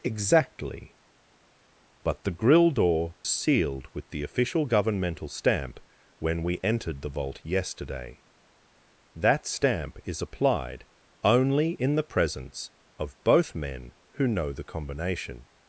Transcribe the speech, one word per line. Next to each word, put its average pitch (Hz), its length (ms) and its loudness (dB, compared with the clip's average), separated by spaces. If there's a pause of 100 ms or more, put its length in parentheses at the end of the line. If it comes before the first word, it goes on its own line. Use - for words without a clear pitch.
"Exactly 110 920 0 (1040)
but 78 200 -2
the 98 80 -2
grille 156 400 4
door 85 440 2 (120)
sealed 76 680 0
with - 160 -10
the 73 140 -6
official 131 420 -2
governmental 101 640 0
stamp 73 520 -2 (380)
when 82 260 -2
we 87 180 0
entered 82 400 -2
the 73 80 -6
vault 69 340 -6
yesterday. 69 800 -6 (920)
That 107 300 2
stamp 87 580 -2
is 90 180 -6
applied 73 640 -2 (380)
only 135 480 4
in 143 240 0
the 151 80 0
presence - 680 -2 (260)
of - 260 -8
both 143 320 4
men 65 380 -6 (180)
who 135 160 0
know 82 240 0
the 69 120 -8
combination. 73 840 -6 (220)